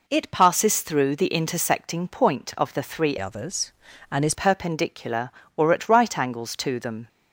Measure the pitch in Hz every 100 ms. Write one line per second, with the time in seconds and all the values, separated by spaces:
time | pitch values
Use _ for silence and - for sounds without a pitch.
0 | _ 311 - - 180 175 214 - - 151
1 | 139 147 190 165 160 170 - 143 - 170
2 | 175 - 233 127 - - 143 - - -
3 | 156 - 95 104 143 - - _ - -
4 | - 143 151 - 196 190 170 160 165 -
5 | 120 117 123 - _ - 156 175 - 226
6 | 233 - 127 117 117 - 143 123 120 110
7 | 117 _ _